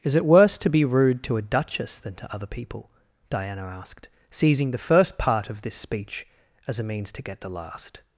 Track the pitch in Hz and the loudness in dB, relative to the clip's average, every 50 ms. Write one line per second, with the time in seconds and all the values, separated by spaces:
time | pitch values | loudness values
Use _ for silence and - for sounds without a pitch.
0 | _ 151 135 160 - 151 165 185 208 202 - - - 147 147 156 147 127 123 131 | _ 0 0 2 4 8 8 8 8 8 4 0 0 2 2 4 2 4 4 4
1 | 135 131 127 123 - - 120 110 107 104 - 131 156 - - - 113 - - - | 4 4 2 0 -2 -4 -4 -4 -2 -2 -2 -2 -2 -2 -6 -8 -6 -6 -6 -6
2 | - 107 92 - - - - 98 101 - - - 120 - - 107 - _ _ _ | -6 -10 -12 -12 -12 -12 -10 -10 -10 -8 -10 -10 -10 -12 -12 -14 -16 _ _ _
3 | _ _ _ _ _ _ - 101 95 98 98 95 95 92 92 92 92 - - - | _ _ _ _ _ _ -6 -4 -4 -6 -8 -8 -10 -10 -12 -12 -14 -16 -18 -20
4 | - - _ _ _ _ - - 156 156 143 131 143 131 123 120 - - 160 175 | -20 -20 _ _ _ _ -2 2 4 4 4 4 2 -2 -2 -6 0 4 6 6
5 | 190 - - - - 135 117 110 101 - 110 107 - 117 - - - - 120 104 | 6 4 0 0 0 0 0 0 -2 -6 -12 -10 -8 -6 -4 -4 -4 -4 -4 -6
6 | 101 - - - - _ _ _ _ _ _ _ _ - 117 113 110 110 107 104 | -6 -10 -12 -14 -14 _ _ _ _ _ _ _ _ -6 -4 -4 -4 -4 -4 -6
7 | 101 - - - 131 - 95 _ - 95 92 87 82 80 - - - - - - | -6 -6 -10 -10 -10 -10 -12 _ -10 -10 -10 -10 -10 -10 -12 -14 -14 -14 -16 -20
8 | _ _ _ | _ _ _